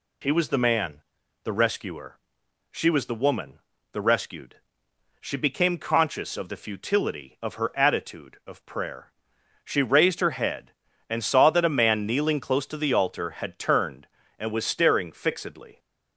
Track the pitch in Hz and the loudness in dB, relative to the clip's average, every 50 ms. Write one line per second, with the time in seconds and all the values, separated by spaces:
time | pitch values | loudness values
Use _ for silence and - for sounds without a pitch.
0 | _ _ _ _ - 139 151 170 156 - 143 127 123 120 117 110 92 80 - - | _ _ _ _ -2 0 2 2 2 2 0 2 2 2 2 2 -2 -4 -8 -14
1 | _ _ _ _ _ _ _ _ _ 117 101 104 117 113 - - - 95 85 76 | _ _ _ _ _ _ _ _ _ -4 2 2 2 2 2 -4 -8 -8 -8 -8
2 | 69 65 - _ _ _ _ _ _ _ _ _ _ _ - - - 165 160 143 | -12 -14 -16 _ _ _ _ _ _ _ _ _ _ _ -10 -2 0 2 2 2
3 | 123 - 120 110 123 143 135 101 76 67 67 _ _ _ _ _ _ _ - 107 | -2 -2 -4 0 0 0 0 0 -6 -10 -16 _ _ _ _ _ _ _ -8 0
4 | 101 110 117 110 - - 90 80 67 64 - - _ _ _ _ _ _ _ _ | 4 4 4 4 2 -10 -12 -16 -16 -16 -20 -20 _ _ _ _ _ _ _ _
5 | _ _ _ _ - - - 131 131 143 - - 180 180 180 165 - - 160 160 | _ _ _ _ -8 -8 -4 -2 -2 -4 0 0 0 0 0 -4 -2 2 2 2
6 | 160 147 - - 82 - - 104 95 87 101 - - 107 101 92 - - 196 208 | 2 2 -2 -8 -8 -8 -8 -8 -6 -8 -8 -10 -8 -10 -10 -10 -4 -2 0 0
7 | 160 107 80 76 67 65 _ _ - 110 - - 110 - - 139 139 147 131 95 | 0 -2 -6 -6 -14 -18 _ _ -8 -8 -4 -2 -4 -4 0 2 2 4 2 2
8 | - - - 80 73 65 - - _ - 90 - _ - - 110 92 78 67 64 | -4 -8 -16 -16 -16 -18 -20 -20 _ -18 -18 -18 _ -10 -6 -6 -6 -6 -8 -12
9 | - _ _ _ _ _ _ _ _ _ _ _ _ - - 143 135 107 131 147 | -16 _ _ _ _ _ _ _ _ _ _ _ _ -4 -2 -2 0 4 4 4
10 | 170 185 175 - 180 170 123 127 120 95 71 64 - _ _ _ _ _ _ _ | 4 4 2 0 -2 -2 0 -2 -2 -2 -4 -6 -12 _ _ _ _ _ _ _
11 | _ _ 117 117 - - - 131 139 156 151 175 170 165 151 127 117 113 110 107 | _ _ -6 -4 -2 2 6 6 6 6 6 4 2 2 2 2 4 4 2 2
12 | 104 104 120 139 151 156 151 143 - - 131 143 139 - - 151 151 143 123 104 | 0 -2 -2 0 0 0 -2 -2 0 0 0 0 0 -4 -6 -4 -2 0 2 2
13 | 95 92 - - 87 85 - - - 98 - _ - - 147 123 95 78 67 67 | 2 0 -2 -6 -6 -6 -6 -8 -10 -10 -8 _ 0 2 2 2 2 -2 -6 -12
14 | - _ _ _ _ _ _ _ 107 113 107 113 - - - - 170 160 131 104 | -20 _ _ _ _ _ _ _ -6 -4 -2 -2 -4 -4 -2 2 2 4 4 2
15 | 90 85 - - - 160 156 - - 90 71 67 62 64 - _ _ _ _ _ | 0 -4 -12 -4 -4 -4 -2 -2 -12 -12 -12 -12 -18 -18 -20 _ _ _ _ _
16 | _ _ _ | _ _ _